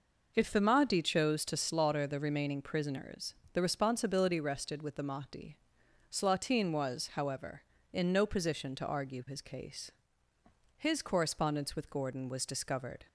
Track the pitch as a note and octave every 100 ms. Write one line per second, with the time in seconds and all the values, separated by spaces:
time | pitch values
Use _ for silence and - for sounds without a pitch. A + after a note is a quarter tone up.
0 | _ _ _ - A3 G#3+ G#3 C4 C#4+ F3+
1 | - E3+ D3+ D#3 - D3+ - D#3+ D#3 D3+
2 | C#3+ C#3+ D3+ D3 C#3+ C#3 - D#3 D3 C3+
3 | - - - - - F3 F3+ - G#3+ A#3
4 | A3 F#3+ F#3 E3+ D3 C#3 - D3+ D3+ C#3+
5 | C#3+ C#3 C3+ - - D3 _ _ _ _
6 | _ - G3 F#3 - B3 F#3 D3+ C#3 B2
7 | - - C#3+ C3+ - - _ _ _ F#3
8 | F3+ F#3+ G#3 G3+ E3 D3 C3+ C3+ - D3
9 | C3+ B2+ B2 C#3 - C3+ - - - _
10 | _ _ _ _ - _ _ _ D4+ D#4
11 | - F#3 D#3 - D3+ D3 C#3+ - - C#3+
12 | C3 C3 B2+ C3 - C3+ - C3 A#2+ -
13 | -